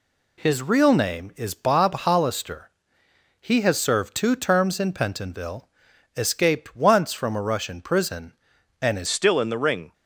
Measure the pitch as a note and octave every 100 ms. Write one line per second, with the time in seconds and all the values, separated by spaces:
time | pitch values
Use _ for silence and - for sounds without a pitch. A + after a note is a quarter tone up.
0 | _ _ _ _ D#3 C3 C3+ B3 D4 G3+
1 | G2 E2+ F#2+ - A2 - B2+ D3 F#3+ F#3
2 | - F3 C#3+ - - D#2 - _ _ _
3 | _ _ _ _ - B2+ G3+ D#3 - A2
4 | F#2+ - A3 B3+ - F#3 F#3+ F3+ F#3+ F3+
5 | G#2+ F#2+ F#2 F2 E2+ G#2 _ _ _ _
6 | _ - A2+ - E3+ D3+ - A#2 E3 G#3+
7 | D#3+ - A#2 G#2+ G#2 G#2+ - F2 - F3+
8 | F#3 F2 E2 _ _ _ _ _ B2+ G2+
9 | F2 - G3 D#3+ A2+ A2+ D3 G#2 D2+ _